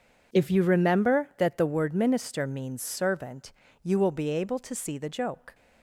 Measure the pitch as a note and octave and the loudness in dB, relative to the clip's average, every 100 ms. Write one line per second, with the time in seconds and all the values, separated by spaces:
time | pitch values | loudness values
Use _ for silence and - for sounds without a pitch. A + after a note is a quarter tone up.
0 | _ _ _ F#3+ - F#3 F3 F3+ F3 F#3 | _ _ _ 0 4 2 4 4 4 4
1 | A3 C#4 C#4+ - F3 - D#3+ D3+ D#3 E3+ | 4 2 -2 -2 -2 2 0 2 0 2
2 | A#3 B3+ - - C#3 C3+ C3 B2+ - - | 2 0 -2 -6 -4 -6 -8 -8 -8 -4
3 | F#3 F#3+ B2+ C3 - _ _ _ E3+ G3 | -2 -2 -6 -14 -18 _ _ _ -2 2
4 | F#3+ D#3 D3+ D#3 F#3+ B3+ - B3 - C#3+ | 2 0 -2 -2 -2 -6 -6 -8 -6 -6
5 | D3+ - B3 C3+ - _ _ _ | -8 -4 -6 -6 -16 _ _ _